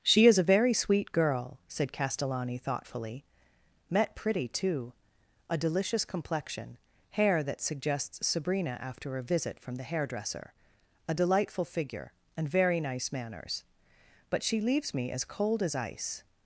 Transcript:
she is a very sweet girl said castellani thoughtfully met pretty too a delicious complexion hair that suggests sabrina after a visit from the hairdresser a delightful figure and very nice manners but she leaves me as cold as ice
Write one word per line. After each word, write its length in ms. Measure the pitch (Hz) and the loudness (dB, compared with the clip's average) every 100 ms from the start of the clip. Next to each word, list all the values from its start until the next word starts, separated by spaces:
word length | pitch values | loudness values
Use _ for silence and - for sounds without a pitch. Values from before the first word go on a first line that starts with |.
she 220 | - 214 | 4 8
is 120 | 226 190 | 10 8
a 60 | |
very 300 | 170 190 247 | 6 6 6
sweet 380 | 233 - 202 - | 2 4 2 4
girl 480 | - 156 131 123 - _ | 2 2 0 -4 -14 _
said 240 | - 143 | -4 -2
castellani 640 | - 135 - 135 131 123 123 | -2 -4 -2 -2 -2 -4 -4
thoughtfully 680 | - 127 - 120 113 131 _ _ _ _ _ _ _ | -4 -4 -4 -8 -8 -10 _ _ _ _ _ _ _
met 260 | 190 - | 0 0
pretty 320 | - 214 202 123 | -2 -2 0 -2
too 460 | - 190 151 120 - _ _ _ _ - | -2 0 -2 -6 -14 _ _ _ _ -6
a 80 | 165 | 0
delicious 480 | 160 170 196 220 | 2 2 0 -2
complexion 720 | - 175 - 160 - - 113 120 _ _ _ | -2 -6 -2 -4 -4 -10 -10 -16 _ _ _
hair 320 | - 208 170 | 2 4 4
that 180 | 139 - | 0 -4
suggests 640 | - 143 151 139 - - | -4 -2 -2 -2 -4 -4
sabrina 520 | - 165 147 190 160 123 | -2 -2 0 -2 -2 -4
after 360 | 127 127 143 131 | -8 -8 -6 -6
a 60 | |
visit 360 | 123 170 113 - | 0 0 0 -8
from 160 | - | -8
the 80 | 127 | -8
hairdresser 680 | 127 160 139 113 107 - - _ _ _ _ _ - | -4 -4 -2 -4 -6 -10 -12 _ _ _ _ _ -6
a 60 | |
delightful 520 | 160 180 190 - - | 0 2 2 0 -4
figure 480 | 170 170 143 98 64 _ _ - | -4 -4 -4 -8 -12 _ _ -6
and 100 | 156 | 0
very 300 | 180 185 170 | 2 2 2
nice 320 | 147 127 - | -2 -4 -6
manners 520 | 135 117 92 - - _ _ _ _ _ _ _ | -6 -8 -10 -8 -10 _ _ _ _ _ _ _
but 100 | - | -2
she 180 | - 220 | 0 0
leaves 360 | 220 285 - | 2 0 0
me 160 | 135 123 | -4 -2
as 140 | 127 | -4
cold 360 | - - 208 220 | -8 -2 0 2
as 140 | 175 | 0
ice 480 | 135 107 - - - _ _ | -2 -4 -6 -10 -10 _ _